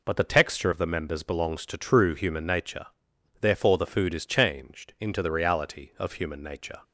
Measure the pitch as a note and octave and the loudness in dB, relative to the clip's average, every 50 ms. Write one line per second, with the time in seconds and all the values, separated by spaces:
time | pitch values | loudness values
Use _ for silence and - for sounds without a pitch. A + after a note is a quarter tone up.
0 | _ - G2+ - - - - - - - - - - F#2+ E2 D#2+ F2 E2 E2+ E2 | _ -2 0 0 0 4 4 4 4 4 0 -2 0 0 2 2 0 0 0 -4
1 | D#2+ D#2 E2 D#2 D#2+ - F#2 E2 E2 D#2+ D#2+ D#2+ - - - D#2+ - - C3+ B2 | -2 -4 -6 -6 -4 -4 -2 0 0 -2 -2 -6 -8 -10 -12 -12 0 4 6 6
2 | G2+ F2 D#2 D2 G2+ F2 D#2+ D#2+ D#2+ F2 F2+ F2 - - - - - - _ _ | 6 4 2 -2 -4 -4 -2 -4 -2 -2 -2 -2 -2 -6 -12 -12 -14 -14 _ _
3 | _ _ _ _ _ _ _ _ - G#2+ G2 - - G#2 F#2+ E2+ E2+ - - G#2+ | _ _ _ _ _ _ _ _ 2 2 2 4 4 4 4 4 2 -2 0 0
4 | F#2+ F2 E2+ D#2+ - - - - B2+ F#2 C#2+ C2+ C2 - - - - - _ _ | 0 0 -2 -4 -6 -2 2 2 2 2 0 -6 -14 -18 -20 -20 -20 -20 _ _
5 | G#2+ G#2+ F#2+ G#2 F2+ E2 D#2+ E2 E2+ F2 F2 D#2+ D2+ - - C#2+ C#2 - _ - | -6 -4 -2 -2 -2 0 0 2 2 2 2 0 -2 -6 -10 -16 -16 -18 _ -8
6 | F#2+ F2+ - - F#2 D2+ D2 D2 C#2+ D2 D2 - - - - - - _ | -8 -8 -4 -6 -6 -6 -6 -10 -10 -12 -12 -12 -12 -14 -16 -16 -16 _